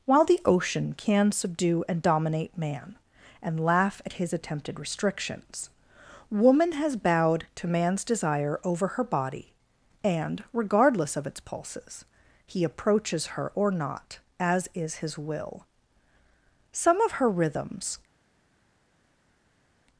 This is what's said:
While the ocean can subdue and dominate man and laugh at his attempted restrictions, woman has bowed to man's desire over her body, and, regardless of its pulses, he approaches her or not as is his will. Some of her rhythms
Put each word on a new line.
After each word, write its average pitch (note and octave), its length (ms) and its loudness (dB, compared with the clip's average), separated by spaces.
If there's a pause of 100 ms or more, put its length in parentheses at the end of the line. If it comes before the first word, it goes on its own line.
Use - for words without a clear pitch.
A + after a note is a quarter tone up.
While C#4+ 200 6
the F4 200 6
ocean D3+ 520 2
can G#3 340 4
subdue E3+ 560 0
and E3+ 140 -2
dominate D#3+ 560 0
man D#3 400 -8 (440)
and D#3+ 220 -2
laugh F3+ 420 2
at - 80 -10
his F3 200 -4
attempted D#3 460 -6
restrictions, - 920 -6 (600)
woman C4 420 6
has C#4+ 220 -2
bowed E3 500 2 (100)
to - 120 -8
man's E3+ 360 0
desire D3+ 600 -2
over F3+ 260 0
her - 140 -4
body, C#3 500 -4 (500)
and, E3 400 -2 (100)
regardless G#3+ 640 2
of C#3 120 -4
its - 120 -10
pulses, - 680 -14 (400)
he F#3 180 -4
approaches F#3 640 0
her C#3+ 280 -6
or G3+ 160 0
not C#3+ 480 -6 (200)
as F3+ 360 0
is D#3+ 220 -6
his D#3 200 -8
will. D3+ 480 -8 (1080)
Some F4 280 4
of A4+ 120 2
her B3 180 2
rhythms D#3 680 -4 (2000)